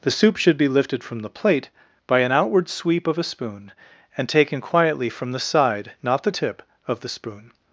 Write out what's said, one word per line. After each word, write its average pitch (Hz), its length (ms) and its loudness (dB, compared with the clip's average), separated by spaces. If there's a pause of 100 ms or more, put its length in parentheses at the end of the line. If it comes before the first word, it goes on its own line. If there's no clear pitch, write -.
The 135 100 -2
soup 208 260 4
should 165 200 4
be 143 100 2
lifted 135 360 0
from 120 160 -10
the 107 100 -10
plate 165 400 0 (380)
by 127 120 4
an 127 120 2
outward 180 380 2
sweep 170 380 -2
of 160 100 0
a 170 60 -4
spoon, 101 480 -10 (460)
and 131 100 -2
taken 147 340 2
quietly 147 480 0
from 123 220 -8
the 127 80 -6
side, 123 520 0 (120)
not 127 200 -2
the 208 80 -2
tip, 139 340 -6 (240)
of 117 140 -4
the 127 80 -12
spoon. 107 420 -14 (220)